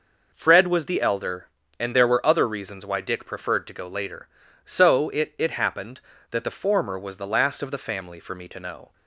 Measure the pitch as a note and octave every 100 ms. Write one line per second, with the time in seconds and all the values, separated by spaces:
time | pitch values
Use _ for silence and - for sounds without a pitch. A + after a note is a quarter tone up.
0 | _ _ _ _ D#3 E3+ F3+ F3 C#3+ F3+
1 | A#2+ G2+ F#2+ F2+ - _ _ _ A#2+ B2
2 | B2 B2 D3 E3 A#2+ G#2 F#2+ G2 G2 G2
3 | G2 A#2+ - G#2 - G#2+ - F#2+ F2+ G2
4 | G2 E2+ - _ _ _ - - F3+ C3
5 | D3+ D3 D3+ - D#3 - G#2 G2 F#2+ -
6 | _ _ _ A#2 A2 - F#3+ G3+ A2+ F#2+
7 | G2 F#2+ G2 A2 C#3 - C3+ C3+ - G2+
8 | F2+ F2 - F2+ F2+ F#2 F2+ D2+ - _